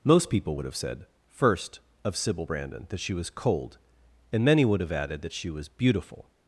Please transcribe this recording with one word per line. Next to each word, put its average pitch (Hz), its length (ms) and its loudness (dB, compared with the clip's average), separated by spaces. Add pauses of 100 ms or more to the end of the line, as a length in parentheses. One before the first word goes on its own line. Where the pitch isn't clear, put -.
Most 165 260 6
people 82 280 -2
would 69 100 -6
have 65 120 -10
said 60 300 -8 (200)
first - 540 0 (240)
of 101 120 -2
Sybil 85 300 -2
Brandon 73 460 -6
that 95 80 -6
she - 160 -6
was 87 160 -4
cold, 73 480 -2 (540)
and 113 120 2
many 151 200 6
would 101 160 4
have 82 120 -2
added 73 300 -4
that 82 100 -8
she - 180 -8
was 76 180 -8
beautiful. - 640 -2 (180)